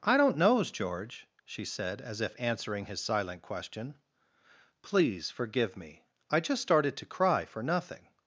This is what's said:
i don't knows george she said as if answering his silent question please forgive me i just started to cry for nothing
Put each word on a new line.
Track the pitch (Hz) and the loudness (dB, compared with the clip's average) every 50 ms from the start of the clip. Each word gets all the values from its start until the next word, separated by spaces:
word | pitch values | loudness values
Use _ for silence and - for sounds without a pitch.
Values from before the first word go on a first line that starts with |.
| - | 4
i | 208 247 | 4 4
don't | 277 285 269 170 | 6 6 4 6
knows | 143 165 208 247 240 185 - | 6 6 6 6 4 2 -2
george | - - 101 90 87 87 104 123 - - - _ _ _ _ | -2 -4 -4 -2 -2 -6 -8 -10 -12 -18 -20 _ _ _ _
she | - - - 101 | -14 -10 -8 -8
said | - - - 98 90 98 104 | -8 -6 -6 -4 -4 -6 -6
as | - 117 107 107 | -8 -10 -4 -4
if | 113 95 - - | -4 -4 -4 -2
answering | 123 120 117 110 - 110 104 101 101 | -2 -2 0 -2 -2 -4 -4 -4 -4
his | 101 101 - | -6 -8 -8
silent | - - 110 104 98 90 90 87 | -2 0 0 0 0 -2 -6 -10
question | - - 104 90 - - - 107 113 139 147 _ _ _ _ _ _ _ _ _ _ _ - _ _ _ _ _ | -8 -8 -8 -8 -6 -8 -10 -8 -8 -8 -10 _ _ _ _ _ _ _ _ _ _ _ -20 _ _ _ _ _
please | - - 202 196 170 123 98 87 - - | -10 2 4 4 4 4 2 -2 -8 -10
forgive | - - 123 110 107 127 117 98 - | -6 -6 -6 -2 2 0 0 0 -2
me | 98 85 78 78 - _ _ _ _ _ _ | -10 -14 -14 -16 -20 _ _ _ _ _ _
i | 147 165 | 0 0
just | 165 - 285 - | 2 0 -4 -4
started | - - 175 151 143 143 131 - | 2 4 4 4 4 2 -4 -6
to | - | -14
cry | _ - - 185 190 156 98 82 | _ -2 2 4 4 4 2 0
for | - - 110 | -4 -8 -6
nothing | 113 143 175 180 175 - 80 - _ _ _ _ _ | -2 -2 -2 -2 -2 -6 -16 -16 _ _ _ _ _